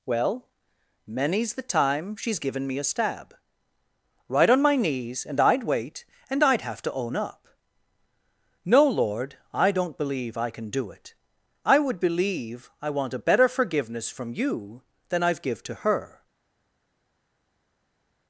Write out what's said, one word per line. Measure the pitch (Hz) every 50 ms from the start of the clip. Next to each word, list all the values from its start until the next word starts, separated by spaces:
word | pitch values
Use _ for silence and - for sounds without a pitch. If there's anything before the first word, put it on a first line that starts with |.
| _
Well, | - 120 117 123 160 226 254 - _ _ _ _ _ _ _ _ _ _ _ _
many's | - 110 123 139 156 180 214 233 220 -
the | -
time | - - - 165 143 135 143 147 170 202 214
she's | - - 233 214 160
given | - 135 113 135 135
me | 135 131
a | 139 143
stab, | - - - 226 196 117 87 139 _ - _ _ _ _ _ _ _ _ _ _ _ _ _ _ _ _ _ _
right | _ 123 139 165 190
on | 254 269
my | 285 285 285
knees, | 269 220 165 139 131 120 117 127 - -
and | 151 143 131
I'd | 135 147 233 269 240
wait, | 165 139 120 117 151 _ - - _ _ _ _ _
and | 269 277 302
I'd | 269 262 196
have | 117 123 - - -
to | 156 -
own | 135 120 117 127
up:' | 190 214 - - _ _ _ _ _ _ _ _ _ _ _ _ _ _ _ _ _ _ _ _ _ _ _ _ _ _
No, | 170 220 277 302
Lord, | 285 208 139 120 104 104 113 131 147 - _ _ _ -
I | 123 165 202
don't | 185 190 180 170 143
believe | - 147 139 139 131 123 117 107
I | 117 117 120
can | - - 113 107
do | 98 135 120 95
it; | 82 - _ - _ _ _ _ _ _ _ _ _ _ _
I | 170 254 302
would | 294 269 208 180
believe | - 175 170 175 190 202 190 151 120 110 117 123 - - _ _
I | - 151
want | 143 143 135 127 131
a |
better | 123 - 165 - 214 254
forgiveness | 247 - - 247 180 160 147 123 107 117 117 110 -
from | - - 123 117 117
you | 165 254 285 202 117 101 101 113 127 _ _ _ _ _ _
than | 180 175 175
I've | 175 170 -
give | - 131 117 - _
to | -
her. | 113 - - 214 202 127 - - - _ _ _ _ _ _ _ _ _ _ _ _ _ _ _ _ _ _ _ _ _ _ _ _ _ _ _ _ _ _ _ _ _ _ _ _ _ _ _ _ _ _